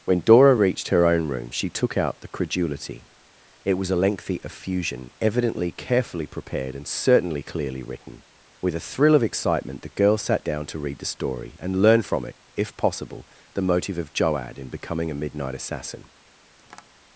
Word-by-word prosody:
When 90 -1 +2
Dora 130 - +9
reached 100 -5 +2
her 85 - +5
own 85 -2 +3
room, - - -5
she - - -2
took - - -2
out - - -1
the - - -14
credulity. 75 -8 -4 0.6
It 95 - +3
was 95 0 -3
a 95 - +2
lengthy 95 +2 0
effusion, 85 -9 -5
evidently 110 -6 0
carefully 120 -11 -1
prepared, 65 0 -7
and 70 +1 -10
certainly 80 -5 +3
clearly 65 -4 -6
written. - - -13 0.4
With 90 -2 0
a 85 - -6
thrill 150 +3 +4
of 145 - +6
excitement 70 - -1
the - - -13
girl 100 +1 +5
sat 105 - -1
down 75 -1 -3
to 80 - -7
read 70 -1 -6
the - - -6
story, 65 -2 -5
and 95 +1 -1
learn 115 +2 +7
from 90 - -3
it, - - -12 0.2
if - - -3
possible, - - -3 0.3
the 100 - -2
motive 90 +1 0
of 80 -3 -6
Joad 75 -8 -1
in 65 -1 -10
becoming 80 +4 -5
a 70 - -7
midnight 75 -3 -5
assassin. 65 - -8
85 Hz, 180 wpm, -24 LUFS, 70-95 Hz, 0.6 s, Dora